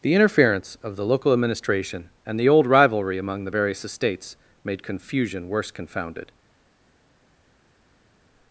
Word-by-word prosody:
The 155 - +1
interference 190 - +4
of 110 -3 -10
the 100 +1 -6
local 135 +4 +1
administration 100 -7 -2 0.2
and 110 0 -6
the 125 +3 +4
old 155 0 +7
rivalry 110 -8 +4
among 95 +1 -7
the 95 - -8
various 105 -1 -2
estates - - -5 0.3
made 100 -1 -6
confusion 95 -2 -6
worse 105 0 -4
confounded. 85 -1 -10
105 Hz, 125 wpm, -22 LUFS, 95-125 Hz, 0.3 s, old